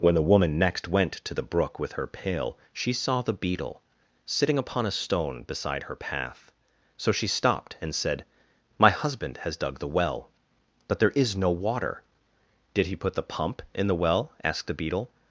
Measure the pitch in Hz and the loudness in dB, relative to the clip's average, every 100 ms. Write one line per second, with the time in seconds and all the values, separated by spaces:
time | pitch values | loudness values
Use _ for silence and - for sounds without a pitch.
0 | 85 85 78 101 85 76 90 - - 95 | 6 4 6 6 6 4 2 0 0 2
1 | 87 - - - - 85 73 - 73 - | 2 -2 -6 -6 -2 0 0 -2 -6 -6
2 | 65 - 95 85 60 - _ - - 123 | -8 -6 -4 -2 -4 -6 _ -6 -4 -2
3 | - 131 123 104 90 90 67 - _ _ | -2 0 0 -2 -2 -2 -4 -10 _ _
4 | _ _ - - 143 147 - 127 110 - | _ _ -8 0 2 2 0 -2 -2 -2
5 | - 92 76 62 64 71 76 69 - 69 | -2 0 0 -6 -8 -6 -4 -6 -6 -10
6 | - 71 64 - - _ _ _ _ - | -6 -6 -6 -10 -20 _ _ _ _ -4
7 | - - 98 - 131 101 - - 80 - | 0 0 -2 2 2 2 -4 -8 -6 -4
8 | 82 76 - _ _ _ _ - 107 - | -2 -4 -8 _ _ _ _ 6 6 6
9 | 151 131 71 65 85 78 69 67 71 85 | -4 -4 -8 -6 -6 -4 -6 -4 -2 0
10 | 85 60 - _ _ _ _ _ - 101 | 0 -2 -10 _ _ _ _ _ -4 2
11 | 107 139 123 98 95 87 101 123 80 - | 4 4 0 2 0 0 -2 -2 -4 -6
12 | _ _ _ _ _ _ _ - 90 92 | _ _ _ _ _ _ _ 0 0 0
13 | 95 - - - 80 - - - 101 87 | -2 -2 -6 -4 -4 -4 -10 -2 0 2
14 | 85 90 135 _ 76 - - 76 80 90 | 2 2 -2 _ -4 -4 -8 -6 -4 -4
15 | 127 _ _ | -6 _ _